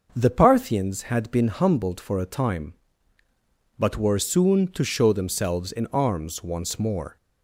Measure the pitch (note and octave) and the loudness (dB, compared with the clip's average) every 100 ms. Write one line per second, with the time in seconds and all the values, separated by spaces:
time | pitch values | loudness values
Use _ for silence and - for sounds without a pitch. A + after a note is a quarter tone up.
0 | _ B2 A#2+ - G3+ C4 - G#2+ F#2+ F#2+ | _ 0 0 6 6 6 2 -2 -2 -6
1 | - A#2+ A2+ A#2+ A#2 G2 F#3+ D3 F#2+ F2 | -4 -4 0 0 0 2 2 2 -2 -6
2 | - G2 F#2 - B2 F2 D2+ - _ _ | -6 -4 -4 -2 -2 -2 -6 -14 _ _
3 | _ _ _ _ _ _ _ - G#2 - | _ _ _ _ _ _ _ -4 -2 0
4 | G#2+ G2+ - F3+ F#3 G3 F#3 - C3+ - | 0 2 2 2 4 2 0 -2 -4 2
5 | A2+ G2+ F#2 - F#2 F2 F2+ - A2+ C#3 | 4 4 -2 -2 -2 -2 -4 -8 -4 0
6 | C3+ F2 D#2+ - F2 E2+ E2 - A2 F#2+ | 0 -2 -6 -10 -6 -6 -6 -4 -2 -2
7 | C#2 - _ _ | -8 -14 _ _